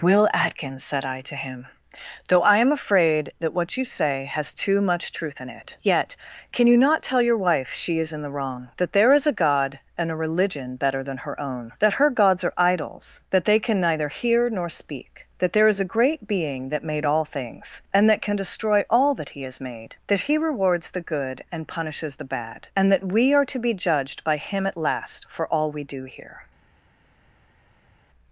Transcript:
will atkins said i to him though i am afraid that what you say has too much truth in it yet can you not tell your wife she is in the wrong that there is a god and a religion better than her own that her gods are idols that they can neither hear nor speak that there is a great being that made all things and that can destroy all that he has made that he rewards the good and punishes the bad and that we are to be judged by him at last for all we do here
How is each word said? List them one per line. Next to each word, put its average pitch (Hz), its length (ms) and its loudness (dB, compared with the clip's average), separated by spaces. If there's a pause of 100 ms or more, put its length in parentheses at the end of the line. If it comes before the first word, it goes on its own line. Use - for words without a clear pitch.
will 202 300 6
atkins 135 500 -2
said 139 220 0
i 131 160 -6
to 131 140 -8
him 131 320 -10 (600)
though 180 140 4
i 208 160 6
am 247 140 4
afraid 165 680 2
that 160 160 -4
what 175 240 -2
you 254 80 -2
say 139 400 -2
has 147 300 -4
too 202 260 0
much 180 300 -2
truth - 280 -8
in 127 80 -12
it 117 360 -16
yet 175 320 0 (360)
can 240 140 2
you 240 100 8
not 269 280 4
tell 254 180 0
your 240 160 2
wife 170 340 0
she - 280 -2
is 160 120 -2
in 151 120 -8
the 143 80 -6
wrong 131 460 -6
that 180 160 -2
there 220 200 6
is 294 140 4
a 269 100 0
god 139 400 2 (220)
and 165 100 -2
a 160 60 -4
religion 160 600 -2
better 135 280 -2
than 135 140 -6
her - 220 -10
own 127 380 -6
that 208 160 4
her 285 160 2
gods 196 340 4
are 175 140 -2
idols 175 720 -2
that 185 160 2
they 214 140 4
can 214 200 0
neither 160 300 0
hear 240 400 0
nor 185 200 -4
speak - 580 -8 (100)
that 180 160 0
there 214 140 6
is 208 120 4
a 190 160 -2
great 247 300 2
being 143 440 -2
that 147 140 -4
made 151 220 -2
all 151 200 2
things - 580 -8 (100)
and 208 160 6
that 214 140 2
can 208 140 -2
destroy 208 520 2
all 269 240 4
that 175 160 -6
he 139 140 -10
has 131 180 -8
made 120 360 -10 (100)
that 196 140 2
he 302 180 0
rewards 190 500 0
the 180 120 -6
good 135 500 -6
and 160 160 -6
punishes 156 500 -6
the 135 160 -10
bad 117 420 -8
and 196 160 4
that 196 220 2
we 247 220 4
are 285 140 4
to - 120 -4
be 233 140 0
judged 151 500 -2
by 151 140 0
him 196 280 -4
at - 120 -4
last 139 520 -4
for - 160 -4
all 156 280 -2
we 147 100 -8
do 135 220 -8
here - 400 -18 (1900)